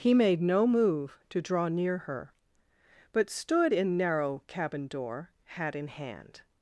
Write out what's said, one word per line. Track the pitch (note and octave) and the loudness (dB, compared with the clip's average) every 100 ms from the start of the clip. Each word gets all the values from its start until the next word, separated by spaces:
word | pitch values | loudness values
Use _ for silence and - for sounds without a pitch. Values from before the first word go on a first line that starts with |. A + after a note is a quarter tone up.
He | A#3+ | 6
made | B3 G#3+ E3+ | 6 6 4
no | F3 F#3 | 2 4
move | A#3+ A#3 A3 D#3 C#3 - _ | 4 4 2 2 -6 -14 _
to | F#3 | -6
draw | - F3+ E3+ | -2 0 0
near | E3+ F3+ F3+ | 0 -2 -4
her, | - C3 C#3 _ _ _ _ _ _ _ _ | -6 -10 -10 _ _ _ _ _ _ _ _
but | A3+ G#3+ | -2 -2
stood | - - E4 E4 | -4 0 2 2
in | F3+ F#3+ F3+ | 2 0 0
narrow | F3+ D#3 C#3+ C#3 - | 0 0 -2 -6 -10
cabin | F#3+ D#3 C#3+ C#3 | -6 -6 -6 -8
door, | C#3+ A#2+ A#2+ E3+ _ | -8 -8 -8 -12 _
hat | _ F3 D#3 | _ -8 -6
in | C#3+ D3 | -6 -10
hand. | - C3+ F2 - - _ _ | -10 -12 -14 -18 -20 _ _